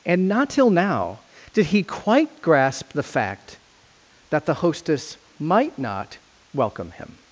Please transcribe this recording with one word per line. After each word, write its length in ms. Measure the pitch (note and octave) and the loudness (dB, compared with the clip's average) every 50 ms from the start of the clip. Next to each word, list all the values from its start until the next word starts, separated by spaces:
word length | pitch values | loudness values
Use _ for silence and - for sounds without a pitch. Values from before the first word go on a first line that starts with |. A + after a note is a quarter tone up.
| _ | _
And 220 | E3+ F3 F3+ F#3 | 0 0 2 2
not 240 | F#3+ G3+ A#3+ C#4+ C#4 | 2 2 0 0 0
till 200 | - C#4+ C4 A#3 | 2 2 4 4
now 500 | F#3+ E3+ F#3 G3+ D#3 A2 F2+ E2+ G2 - _ _ - - - - | 4 4 2 2 0 -2 -2 -4 -6 -12 _ _ -20 -20 -20 -2
did 140 | - G#3+ G3+ | 0 0 2
he 160 | D3+ F#3+ G#3 | 4 2 0
quite 600 | F3+ - - - - G#3 A3 C#4+ D#4+ D4+ - - | 0 -2 -10 -6 0 2 2 2 2 0 -6 -6
grasp 500 | - E3+ D#3 C#3 C3+ C3+ B2 - - - | 2 4 4 4 4 2 0 -6 -14 -8
the 100 | - D3+ | -6 -8
fact 560 | C3+ - - C3+ A2 G2 G2 - - - - - _ _ _ _ _ _ _ _ _ _ _ _ _ _ | -6 -4 -2 -2 -2 -2 -6 -10 -16 -20 -20 -20 _ _ _ _ _ _ _ _ _ _ _ _ _ _
that 160 | D#3 D3+ - | -4 -2 0
the 80 | - C#3+ | -2 -2
hostess 640 | - - E3+ D3+ - - - D#3 C3 - - - _ _ _ _ _ | 0 0 -2 -2 -2 -2 -2 -2 -2 -4 -12 -18 _ _ _ _ _
might 400 | C#3+ D#3+ F3+ A3 C#4 D#4+ - - | -4 0 2 0 0 0 -4 -8
not 400 | C3+ A2 G2+ F#2+ - - - - _ _ _ _ _ _ | -8 -6 -6 -8 -8 -10 -14 -20 _ _ _ _ _ _
welcome 400 | - C#3 A#2+ G#2 - - F2+ E2 | -2 -2 -2 -2 -4 -10 -14 -14
him. 260 | E2+ - - - E2 - _ _ | -14 -16 -18 -18 -20 -20 _ _